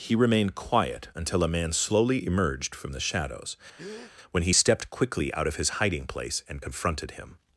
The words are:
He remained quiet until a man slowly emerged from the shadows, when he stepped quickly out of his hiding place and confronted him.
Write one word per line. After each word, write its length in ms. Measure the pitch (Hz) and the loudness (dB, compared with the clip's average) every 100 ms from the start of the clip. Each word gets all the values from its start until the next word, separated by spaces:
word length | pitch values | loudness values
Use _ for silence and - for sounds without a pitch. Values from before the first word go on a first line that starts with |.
He 140 | - | 2
remained 400 | 113 120 110 101 | 4 6 6 4
quiet 540 | - - 117 73 58 - | -2 2 2 2 -4 -10
until 300 | - 82 90 | -8 0 2
a 40 | 82 | 2
man 260 | 85 82 | 2 0
slowly 520 | 80 - 107 120 131 95 | -2 2 4 4 2 2
emerged 480 | 92 82 67 - | 2 2 -2 -8
from 200 | - - | -8 -10
the 80 | 67 | -6
shadows, 560 | - - 67 52 - - - - 180 220 240 - - | -4 -4 -4 -8 -12 -14 -18 -16 -14 -14 -16 -20 -4
when 120 | 92 | 0
he 100 | 87 | 4
stepped 400 | 90 - - - | 4 6 4 0
quickly 420 | - 127 - 71 | -2 -2 0 -2
out 140 | - 76 | 0 -2
of 80 | |
his 260 | - 73 - | 0 -4 0
hiding 240 | 104 78 | 0 -2
place 380 | 64 69 60 - - | -6 -8 -6 -8 -8
and 140 | 71 | -10
confronted 540 | - - 90 76 76 | -10 -4 -2 -2 -8
him. 260 | - - - _ | -12 -16 -20 _